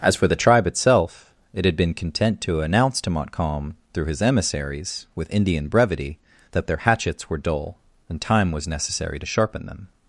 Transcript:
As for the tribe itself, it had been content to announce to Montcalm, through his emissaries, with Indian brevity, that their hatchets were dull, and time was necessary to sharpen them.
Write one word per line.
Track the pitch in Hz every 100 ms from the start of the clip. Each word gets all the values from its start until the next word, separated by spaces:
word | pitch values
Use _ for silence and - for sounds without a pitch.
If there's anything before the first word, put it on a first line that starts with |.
As | 95
for | - 87
the |
tribe | 82 - 117
itself, | 90 - 127 120 82 - _ _ _
it | -
had | 92
been | 82 85
content | 82 87 - 107 104
to | - 80
announce | 78 104 131 -
to | -
Montcalm, | 82 69 - 80 73 71 - _
through | -
his | 76 76
emissaries, | 107 131 - 73 71 71 90 - -
with | - 80
Indian | 104 95 80 73
brevity, | 110 120 76 69 73 _ _ _
that | 90
their | - 78
hatchets | - 113 - 80 -
were | 78
dull, | 85 76 80 - _ _ _
and | 82
time | - 110 92
was | 76 82
necessary | 76 - - 82 71
to | -
sharpen | - 110 - -
them. | - 98 _